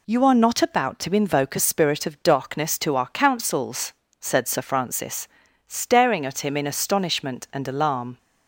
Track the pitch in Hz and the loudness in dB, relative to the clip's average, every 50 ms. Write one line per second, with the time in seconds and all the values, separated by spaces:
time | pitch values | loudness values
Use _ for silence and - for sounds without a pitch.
0 | _ - 220 247 262 269 262 233 226 226 240 - 339 339 - 185 135 127 - _ | _ -2 0 2 4 6 6 6 4 4 4 2 0 0 0 -2 -2 -2 -6 _
1 | - 160 185 214 214 175 - 139 135 - - 131 - - - - 160 143 147 - | -4 0 2 2 2 4 2 2 2 2 -2 -2 -2 -2 2 2 2 2 2 0
2 | - 170 151 _ _ 175 151 131 - - - 156 151 160 - - - 165 139 131 | -4 -8 -8 _ _ 4 4 4 2 -6 -6 -6 -4 -4 -4 -4 -2 -2 0 0
3 | 127 - _ - 277 277 262 233 - - - 143 123 110 123 - - - _ _ | -2 -4 _ 2 2 2 2 0 -4 -4 -2 -2 -4 -4 -6 -6 -8 -8 _ _
4 | _ _ _ _ - - - 135 120 - - 135 - - 135 131 127 - - - | _ _ _ _ -6 0 0 0 0 0 -4 -6 -4 -2 -2 -2 -2 -2 -6 -8
5 | - - - - - _ _ _ _ _ _ _ _ _ - - - _ 247 240 | -8 -8 -10 -10 -12 _ _ _ _ _ _ _ _ _ -10 -10 -2 _ 4 4
6 | 247 247 220 165 139 131 135 - - 143 143 147 143 147 139 - - - 202 196 | 4 4 2 -2 -4 -6 -6 -6 -6 -4 -4 -2 -4 -4 -4 -4 -2 0 0 0
7 | 185 165 - - - 139 127 113 - _ - 139 131 135 131 139 156 151 135 123 | 0 -2 -4 -4 -4 -8 -8 -8 -12 _ -8 -8 -6 -6 -2 0 0 0 0 -2
8 | 120 123 123 _ _ _ _ _ _ | -6 -8 -12 _ _ _ _ _ _